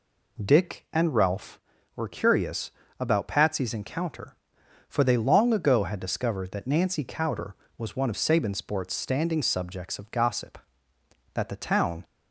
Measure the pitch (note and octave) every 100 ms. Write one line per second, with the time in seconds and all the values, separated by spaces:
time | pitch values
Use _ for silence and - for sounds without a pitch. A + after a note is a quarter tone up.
0 | _ _ _ - G2+ D3+ F3+ - _ D#3+
1 | E3+ B2 F#2 F#2+ - - _ _ _ -
2 | A2 - A#3 D#3 E2 - - _ _ _
3 | A#2+ G#2 - C#3+ D#3 - B2 A2 G#2 -
4 | F3 - - _ _ _ _ _ _ -
5 | C3 B2 A#2 F3 A#3+ A3 D#3 B2 E2+ G2+
6 | F#2 - A#2+ G2 F#2 G#2 B2+ D3+ F3+ -
7 | C3 - D#3+ A#2 F#2+ - _ - A2+ -
8 | C3 G2+ - E3 A2+ G2 - G2+ F2+ -
9 | - C3 E3 D#3+ - - F2+ F#2 F2 -
10 | G#2+ A#2+ A#2+ - - - _ _ _ _
11 | _ _ _ - G#2 G2 - G3 G#2 E2+
12 | - _ _